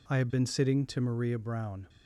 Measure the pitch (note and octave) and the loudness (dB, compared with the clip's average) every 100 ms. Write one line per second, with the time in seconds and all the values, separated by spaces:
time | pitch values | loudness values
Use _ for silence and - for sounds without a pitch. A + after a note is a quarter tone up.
0 | - C3+ B2 B2+ B2 - C3+ C3+ C3+ - | 0 0 2 2 2 2 2 2 0 -2
1 | B2 A#2 A#2+ A#2+ A2 A2+ A2 G2 G2 - | -2 0 -2 -2 -4 -4 -4 -8 -12 -20